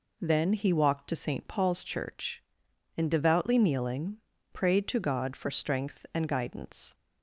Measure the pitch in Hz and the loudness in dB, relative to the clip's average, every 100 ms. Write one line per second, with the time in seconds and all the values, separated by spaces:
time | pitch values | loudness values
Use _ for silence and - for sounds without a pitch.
0 | _ _ 160 156 170 208 196 165 147 143 | _ _ 0 2 2 2 2 4 4 2
1 | - 160 - 139 - - 185 175 - - | -4 -4 -2 -4 -4 0 0 0 -4 -6
2 | - - - - _ _ _ _ _ - | -6 -8 -10 -10 _ _ _ _ _ -4
3 | 160 156 156 170 - 247 202 135 123 131 | 0 2 4 2 2 4 4 2 0 -2
4 | 175 214 _ _ _ - 180 190 202 240 | -6 -10 _ _ _ -2 2 2 2 -2
5 | 156 127 131 - 139 - - 135 139 - | 0 -2 -2 -4 -6 -6 -2 -2 -4 -10
6 | - 165 160 135 123 - - - - _ | -6 -4 -2 -2 -4 -8 -12 -12 -14 _
7 | _ _ | _ _